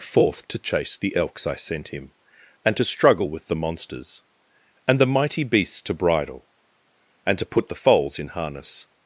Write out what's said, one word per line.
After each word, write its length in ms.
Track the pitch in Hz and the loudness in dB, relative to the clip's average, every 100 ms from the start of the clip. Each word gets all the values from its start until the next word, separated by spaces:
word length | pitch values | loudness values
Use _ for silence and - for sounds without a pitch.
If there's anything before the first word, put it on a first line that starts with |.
Forth 460 | - 127 80 - - | 2 4 4 0 -10
to 80 | - | -8
chase 400 | - 82 71 - | -4 -4 -4 -4
the 180 | 98 | -2
elks 300 | - 78 - 82 | 0 -2 -4 -6
I 80 | |
sent 340 | 69 - 82 73 | -6 -6 -6 -8
him, 240 | 69 71 _ _ _ - _ | -14 -14 _ _ _ -20 _
And 100 | 110 110 | -2 2
to 60 | |
struggle 460 | 120 - 147 95 90 | 0 4 4 4 0
with 180 | 78 - | -6 -4
the 80 | |
monsters, 680 | 82 80 82 - 64 65 - _ _ _ _ _ _ - | -2 -2 -4 -10 -10 -12 -14 _ _ _ _ _ _ 0
And 120 | 131 | 4
the 60 | |
mighty 380 | 131 135 147 - | 4 4 0 -2
beasts 380 | 131 110 87 - | 2 2 2 -4
to 100 | - | -4
bridle, 540 | 82 87 80 69 64 _ _ _ _ _ _ _ _ | 0 2 2 0 -10 _ _ _ _ _ _ _ _
And 120 | - 98 | -2 -2
to 80 | |
put 240 | - - - | 0 -2 -2
the 60 | |
foals 440 | 85 135 98 71 - | 0 4 4 2 -6
in 100 | 73 | -8
harness. 580 | 90 80 69 - - - _ | -6 -6 -8 -12 -12 -16 _